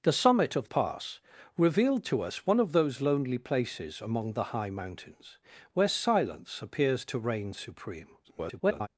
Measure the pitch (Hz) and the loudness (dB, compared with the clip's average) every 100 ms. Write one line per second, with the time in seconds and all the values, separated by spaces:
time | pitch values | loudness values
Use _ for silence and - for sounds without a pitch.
0 | 170 143 254 247 151 147 - - 98 - | 2 4 4 6 2 0 0 0 0 -4
1 | - - _ - - - 170 165 262 269 | -12 -14 _ -20 -12 2 4 4 2 2
2 | - 127 90 - - 226 202 165 151 131 | 0 -2 -2 -4 2 2 4 4 2 0
3 | 143 143 127 123 - 131 117 - 78 - | 0 2 0 -4 0 0 0 -6 -10 -8
4 | 107 113 110 110 - 117 104 98 92 87 | -4 -4 -2 -4 -2 -4 -4 -6 -8 -12
5 | - - - - _ - - 180 196 - | -16 -20 -20 -20 _ -20 -6 0 2 2
6 | - 214 113 76 - - 107 - 139 131 | 2 2 2 -6 -14 -14 -10 0 2 2
7 | - 123 113 110 101 98 - 95 - 82 | -2 -4 -2 -2 -6 -10 -14 -12 -12 -12
8 | 73 - _ - 82 - 190 208 208 | -14 -20 _ -8 -8 -2 -2 -2 -8